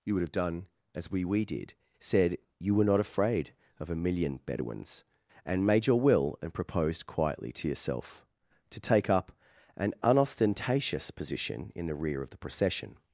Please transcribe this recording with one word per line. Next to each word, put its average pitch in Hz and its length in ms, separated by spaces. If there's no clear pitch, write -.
You 104 120
would 90 80
have 82 80
done 87 360
as - 180
we 92 120
we 101 220
did: 60 280
said 90 380
you 98 140
were 104 180
not 98 80
afraid 104 540
of 78 120
a 85 40
million 85 420
Bedouins 57 680
and 92 200
made 107 220
your 120 120
will 104 420
and 82 120
proposed 82 540
quietly 73 440
to - 160
yourself - 580
to - 80
take 107 300
up 95 220
an 101 180
unostentatious 127 1080
position 65 640
in 85 120
the 80 80
rear 73 280
of 65 80
the - 80
procession. - 600